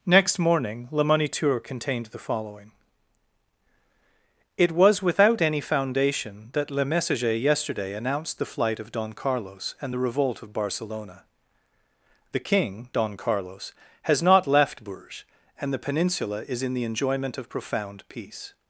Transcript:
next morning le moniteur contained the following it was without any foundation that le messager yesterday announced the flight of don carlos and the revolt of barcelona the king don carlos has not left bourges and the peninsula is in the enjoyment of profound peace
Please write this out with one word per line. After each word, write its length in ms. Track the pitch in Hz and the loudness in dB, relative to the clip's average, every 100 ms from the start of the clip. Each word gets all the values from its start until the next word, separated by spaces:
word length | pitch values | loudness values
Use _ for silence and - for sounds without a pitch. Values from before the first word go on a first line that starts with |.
next 340 | - 185 190 - | 8 6 6 0
morning 480 | 165 165 110 117 123 | 2 2 0 -6 -4
le 140 | 151 | 0
moniteur 560 | 151 156 151 - 147 123 | 4 4 2 0 2 0
contained 480 | - 127 143 123 110 | -2 -6 -4 -4 -6
the 160 | 117 | -12
following 480 | - 117 107 104 104 _ _ _ _ _ _ _ _ _ _ _ _ _ _ _ _ _ _ - | -4 -4 -4 -12 -18 _ _ _ _ _ _ _ _ _ _ _ _ _ _ _ _ _ _ 0
it 140 | 170 | 2
was 320 | 165 196 196 | 8 6 6
without 400 | 185 165 208 233 | 0 6 6 6
any 180 | 160 151 | 2 0
foundation 880 | - 143 135 127 139 139 110 101 110 | 0 0 0 2 2 0 -8 -12 -6
that 180 | 147 143 | -4 -2
le 120 | 139 | -2
messager 520 | 139 165 - 127 117 | 0 0 0 0 0
yesterday 580 | 113 135 147 - 110 98 | 2 2 2 0 -4 -4
announced 460 | 101 123 143 160 - | -4 -4 -4 -6 -6
the 120 | 139 | -6
flight 280 | - 113 110 | 0 0 0
of 120 | 104 | -6
don 220 | 117 110 | -6 -6
carlos 600 | 110 139 127 98 98 - - | -4 -2 -2 -4 -10 -12 -8
and 140 | 131 | -6
the 80 | 123 | -2
revolt 420 | 127 127 135 110 | -2 0 0 -2
of 120 | 107 | -6
barcelona 720 | 107 104 - 107 107 104 90 _ _ _ _ _ _ _ _ _ _ _ | -4 -4 -4 -8 -8 -10 -16 _ _ _ _ _ _ _ _ _ _ _
the 80 | 123 | -6
king 480 | - 196 123 98 120 | 0 0 0 -6 -4
don 260 | 123 107 104 | 0 0 -2
carlos 560 | - 104 92 95 - _ - _ | -2 -2 -2 -12 -16 _ -20 _
has 180 | - 139 | 0 2
not 240 | 170 190 143 | 6 4 6
left 380 | 143 143 - | 4 4 -2
bourges 400 | 104 92 90 - - _ _ - | -12 -12 -12 -18 -18 _ _ -8
and 140 | 139 | -4
the 100 | 135 | -2
peninsula 600 | - 143 180 - 107 104 | -2 0 0 0 -4 -4
is 180 | 120 123 | -4 -4
in 120 | 127 | -2
the 100 | 127 | -2
enjoyment 520 | 117 113 135 135 131 131 | -2 -2 0 0 -4 -6
of 100 | 120 | -8
profound 560 | 135 - 117 101 101 _ | -10 -4 -4 -4 -12 _
peace 420 | 117 101 - - _ | -12 -12 -14 -16 _